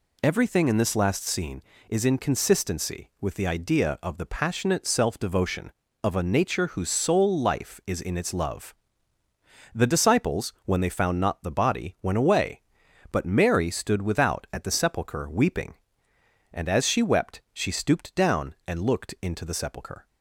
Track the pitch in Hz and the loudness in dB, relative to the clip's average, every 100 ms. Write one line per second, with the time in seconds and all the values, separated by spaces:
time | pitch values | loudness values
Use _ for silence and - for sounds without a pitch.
0 | _ _ 139 196 247 185 156 110 117 107 | _ _ 0 2 2 4 4 4 4 4
1 | 98 98 - - 78 67 _ - - 110 | 2 2 -4 -4 -4 -8 _ -20 -6 0
2 | 123 131 - 131 - 196 - 82 - - | 2 2 2 0 4 2 2 -4 -4 -8
3 | - _ 98 - 92 85 87 160 85 67 | -14 _ -6 -2 -2 -2 0 0 2 -2
4 | 90 80 82 - 160 - 190 185 - - | -6 -6 -8 -4 -4 -2 -2 -2 -2 0
5 | 117 - 101 92 92 - - _ _ _ | 0 0 -2 0 0 -4 -12 _ _ _
6 | 104 90 87 120 185 - 180 - 87 - | -2 0 2 2 2 -2 -2 -4 -4 -2
7 | - 175 196 175 113 71 - - - 87 | 2 2 4 2 0 -2 -8 -12 -6 -6
8 | - 87 87 90 76 50 - _ _ _ | -2 -4 -4 -4 -4 -6 -16 _ _ _
9 | _ _ _ _ _ - - 113 120 165 | _ _ _ _ _ -20 -12 0 2 4
10 | - 233 - 78 - _ - 92 90 - | 4 4 2 -4 -4 _ -2 0 0 0
11 | 90 90 95 - 87 76 123 - - - | 0 2 0 -2 -6 0 0 0 -8 -6
12 | 95 104 139 196 78 - _ _ _ _ | -2 2 4 2 0 -8 _ _ _ _
13 | - 104 - 107 220 190 85 - - 104 | -4 -4 2 4 4 4 0 -4 -2 0
14 | 101 107 123 62 - - 185 - 170 - | 0 2 2 0 -6 -8 -4 -2 -2 -2
15 | - 76 73 82 170 - - - _ _ | -8 -8 -6 0 0 0 -10 -14 _ _
16 | _ _ _ _ _ - 85 104 - - | _ _ _ _ _ -6 0 2 2 0
17 | 220 98 - - _ - - - - 160 | 2 2 0 -12 _ -6 -6 -2 0 0
18 | - - 185 87 71 - - 85 107 127 | 0 0 2 2 -4 -12 -8 -4 0 -2
19 | - - 90 82 80 85 73 - - - | -4 -8 -6 -6 -6 -6 -6 -10 -14 -16
20 | _ _ | _ _